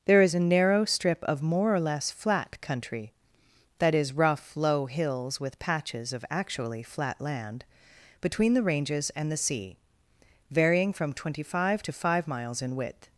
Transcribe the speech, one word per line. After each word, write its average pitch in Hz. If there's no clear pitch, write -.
There 196
is 180
a 175
narrow 185
strip -
of 147
more 185
or 185
less 151
flat -
country 117
(that 165
is, 147
rough, 151
low 151
hills, 135
with 135
patches 127
of 123
actually 117
flat 135
land) 123
between 220
the 247
ranges 147
and 156
the 156
sea, 101
varying 175
from 151
twenty 151
five 190
to -
five 170
miles 120
in 127
width. -